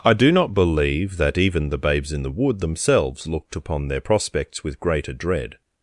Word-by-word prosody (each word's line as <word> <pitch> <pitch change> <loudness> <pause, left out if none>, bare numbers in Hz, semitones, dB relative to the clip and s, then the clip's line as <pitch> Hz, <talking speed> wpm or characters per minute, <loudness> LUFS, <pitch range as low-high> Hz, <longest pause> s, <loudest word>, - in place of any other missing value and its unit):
I 115 0 +7
do 130 +7 +6
not 175 - +3
believe 85 +1 +1
that 70 -1 +1
even 90 -5 +2
the 75 - -3
Babes 70 +1 0
in 75 -2 -4
the 65 - -5
Wood 130 - 0
themselves 80 -5 +1
looked 80 -1 -6
upon 70 -1 -5
their 70 -1 -3
prospects 105 +6 -1
with - - -7
greater - - -1
dread. 65 - -4
80 Hz, 195 wpm, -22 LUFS, 70-100 Hz, -, I